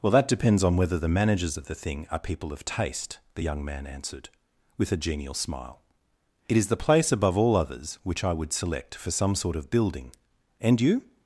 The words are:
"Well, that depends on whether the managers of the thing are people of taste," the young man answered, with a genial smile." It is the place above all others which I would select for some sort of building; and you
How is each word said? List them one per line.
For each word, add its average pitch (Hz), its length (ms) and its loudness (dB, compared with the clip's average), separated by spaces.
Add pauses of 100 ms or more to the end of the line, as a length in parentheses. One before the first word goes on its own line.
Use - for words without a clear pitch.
"Well, 104 100 4
that 131 160 6
depends 107 360 4
on 90 140 4
whether 90 200 2
the 80 100 -2
managers 90 500 2
of 71 100 -12
the 80 80 -8
thing 76 340 -8
are 82 80 -6
people 80 340 -6
of 71 140 -12
taste," - 540 -6 (160)
the 82 80 -6
young 76 240 -4
man 71 220 -8
answered, 69 420 -14 (480)
with - 140 0
a 95 60 0
genial 76 360 -6
smile." 64 480 -8 (680)
It 117 80 0
is 110 120 4
the 110 100 0
place 156 340 4
above 98 260 2
all 113 180 4
others 71 480 -2
which 87 200 -4
I 92 80 2
would 80 220 -4
select 80 420 -4
for - 160 -8
some 98 240 0
sort 85 200 -2
of 73 160 -6
building; 95 400 0 (500)
and 113 180 4
you 180 240 4 (220)